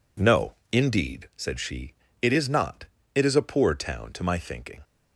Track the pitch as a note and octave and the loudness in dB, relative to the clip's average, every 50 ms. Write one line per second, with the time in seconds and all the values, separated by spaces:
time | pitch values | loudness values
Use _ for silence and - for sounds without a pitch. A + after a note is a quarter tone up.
0 | _ _ _ - G2+ A#2 A2+ C2+ G#1+ G#1 - _ _ _ - A#2+ C#3 C#3 A2 G2 | _ _ _ 2 4 6 6 4 2 -4 -10 _ _ _ 2 2 2 4 2 0
1 | D2 B1+ - - - - _ - - - C2 B1+ - - C2 B1+ B1 C2 _ _ | -2 -2 -8 -12 -16 -20 _ -10 -8 -8 -6 -6 -8 -8 -8 -8 -10 -12 _ _
2 | _ _ _ _ - G3+ - D#3+ D3 B2+ C#3+ C#3+ F#2 - - _ - _ _ _ | _ _ _ _ 0 2 2 2 0 0 0 0 0 -2 -8 _ -20 _ _ _
3 | _ _ _ C#3 C3+ C#3 C3 D3 - - - C#3+ B2+ F#2 D2+ - - - C2 A1+ | _ _ _ 2 2 4 2 2 0 2 0 2 4 4 2 0 -4 -8 -8 -8
4 | A1 A1+ - - F2+ F2+ F2+ E2+ - - C2 A1+ - - - E2 - _ _ _ | -10 -12 -8 -4 -2 0 -2 -2 -4 -8 -12 -12 -10 -14 -16 -16 -20 _ _ _
5 | _ _ _ | _ _ _